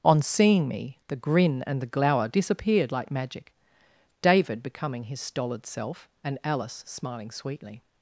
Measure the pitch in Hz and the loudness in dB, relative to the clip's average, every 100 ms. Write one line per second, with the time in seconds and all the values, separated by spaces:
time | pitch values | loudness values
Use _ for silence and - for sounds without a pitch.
0 | 156 156 - - 208 196 139 107 120 - | 6 4 4 4 6 6 2 -4 -8 -14
1 | - 135 147 165 175 127 131 139 120 139 | -10 -8 0 4 4 2 -4 -4 -2 0
2 | 143 135 110 196 - 202 214 208 127 131 | 2 2 2 -2 0 -2 2 2 0 -4
3 | - 139 127 - - _ _ _ _ _ | -4 -6 -6 -12 -18 _ _ _ _ _
4 | _ _ 175 190 170 113 123 - 151 120 | _ _ 6 6 4 -6 -8 -6 -6 -6
5 | 113 131 - - 123 120 - - 113 175 | -10 -10 -8 -6 -4 -6 -8 -8 -8 -10
6 | - _ 147 135 147 143 113 - - - | -16 _ -8 -6 -2 -2 -4 -10 -16 -10
7 | 127 120 107 - 135 147 104 110 _ _ | -10 -8 -12 -10 -10 -10 -12 -16 _ _